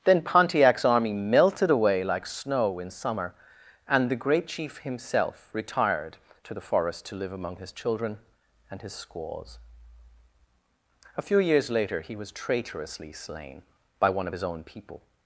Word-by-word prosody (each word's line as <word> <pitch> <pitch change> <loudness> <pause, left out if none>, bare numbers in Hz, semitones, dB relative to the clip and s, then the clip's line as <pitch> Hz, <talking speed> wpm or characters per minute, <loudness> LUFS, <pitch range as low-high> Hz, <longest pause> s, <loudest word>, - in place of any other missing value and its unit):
Then 185 -3 +6
Pontiac's 165 -8 +6
army 115 -3 +4
melted 160 - +4
away 100 -9 +4
like 95 -1 -2
snow 125 -9 -2
in 90 0 -9
summer, 95 -2 -5 0.5
and 130 -3 +3
the 130 - 0
great 145 +7 +1
Chief 160 -2 -8
himself 125 -4 -3
retired - - -2 0.3
to - - -12
the - - -10
forest 85 0 -2
to 100 - -10
live 95 -1 -7
among 90 -2 -9
his 95 -1 -14
children 110 -1 -4 0.5
and - - -12
his - - -11
squaws. - - -11 1.6
A - - -2
few 200 -1 +3
years 155 -9 +3
later 110 -7 -1
he 80 +8 -11
was 105 -3 -11
traitorously - - -6
slain 70 -4 -13 0.4
by 100 - +5
one 95 -1 -3
of 85 - -7
his 90 - -9
own 85 -3 -5
people. - - -17
110 Hz, 155 wpm, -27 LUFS, 95-140 Hz, 1.6 s, Then